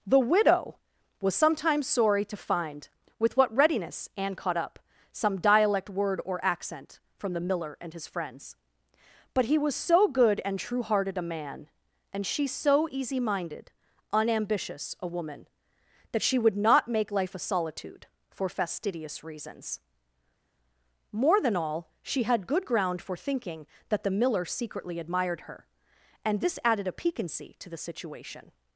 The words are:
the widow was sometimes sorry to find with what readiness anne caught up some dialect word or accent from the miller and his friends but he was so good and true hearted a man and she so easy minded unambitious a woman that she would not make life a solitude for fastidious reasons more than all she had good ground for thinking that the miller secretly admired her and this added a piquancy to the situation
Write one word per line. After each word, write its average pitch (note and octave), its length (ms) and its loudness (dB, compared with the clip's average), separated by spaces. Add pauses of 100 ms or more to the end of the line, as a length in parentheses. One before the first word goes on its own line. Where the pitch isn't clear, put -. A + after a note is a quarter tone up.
the C4 140 6
widow B3+ 580 4 (440)
was F#3+ 140 0
sometimes D4+ 520 2
sorry G#3 380 2
to G3+ 120 -12
find D#3+ 520 -4 (300)
with A3+ 180 2
what B3+ 180 4
readiness A#3+ 640 2
anne G3 160 -2
caught F3 240 -2
up - 220 -4 (320)
some G3 280 0
dialect G#3 520 4
word G3 340 0
or F3+ 180 -4
accent E3+ 560 -4 (200)
from F#3 140 -4
the F3 60 -2
miller E3+ 400 -2
and E3 140 -10
his E3+ 140 -10
friends C#3 480 -8 (800)
but B3+ 100 4
he D4 140 2
was D4 160 0
so F#4 320 6
good A#3 360 4
and G3 140 -2
true A#3+ 240 -4
hearted G3 380 0
a E3+ 120 -4
man D3 360 -8 (440)
and G3+ 140 -4
she C#4+ 220 -2
so D4 420 2
easy C4+ 300 -4
minded F#3+ 520 -4 (400)
unambitious G#3+ 920 0
a F3+ 60 -6
woman D#3+ 400 -6 (640)
that A3+ 100 0
she C4 160 2
would G#3+ 180 4
not A3 300 4
make A3 240 0
life F#3+ 240 -2
a F3+ 40 -8
solitude - 680 -4 (240)
for F#3+ 180 -4
fastidious E3+ 760 -6
reasons D#3 580 -12 (1300)
more C#4+ 280 4
than B3+ 140 0
all D#3+ 380 -4 (100)
she C4 220 -2
had G#3 240 0
good F4+ 160 0
ground F#3+ 360 0
for F#3 160 -6
thinking E3+ 480 -6 (260)
that G#3 120 0
the G3 80 0
miller G3+ 340 2
secretly F3+ 540 -6
admired F3 440 -2
her - 260 -16 (560)
and G#3+ 160 2
this F4 240 -2
added G3+ 240 2
a F3 40 -4
piquancy F3 680 -6
to F3 100 -14
the E3 60 -8
situation C#3 720 -12 (240)